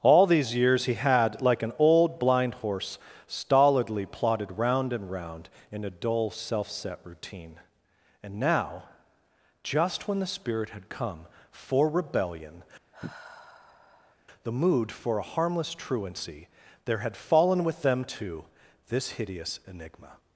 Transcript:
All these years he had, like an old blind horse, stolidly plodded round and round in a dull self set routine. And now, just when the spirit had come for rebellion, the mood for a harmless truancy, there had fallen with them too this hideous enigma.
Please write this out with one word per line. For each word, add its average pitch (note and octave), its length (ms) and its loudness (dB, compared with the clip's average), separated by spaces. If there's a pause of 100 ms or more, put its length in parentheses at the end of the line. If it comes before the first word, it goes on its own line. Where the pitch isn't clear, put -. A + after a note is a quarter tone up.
All D#3 220 8
these D3 300 2
years B2+ 300 4
he B2 100 0
had, A#2 460 2
like B2 200 4
an A2+ 160 -4
old D#3+ 400 6
blind B2+ 380 2
horse, G2+ 420 -6 (300)
stolidly C3 800 4
plodded G#2 500 -2
round B2 360 0
and G2+ 180 -6
round E2+ 380 -8 (220)
in G#2 140 -8
a G2 60 -4
dull A2+ 400 -2
self - 380 -4
set - 340 -8
routine. E2 560 -16 (640)
And G2+ 160 -10
now, A#2 460 -2 (800)
just E3 440 -2
when G3 120 -2
the F#3+ 80 -4
spirit A2+ 420 -4
had G2 200 -16
come E2+ 380 -8 (240)
for C#3 360 0
rebellion, F2+ 760 -4 (1800)
the A#2 80 -4
mood B2+ 400 0
for A2+ 260 -4
a F#2+ 100 -4
harmless E3+ 460 -2
truancy, F2+ 760 -8 (380)
there A2+ 140 -2
had A2 180 -6
fallen F3 480 2
with D#3+ 160 -4
them B2+ 240 0
too E2+ 400 -10 (420)
this B2+ 240 -4
hideous F#2 560 -8
enigma. E2 500 -16 (180)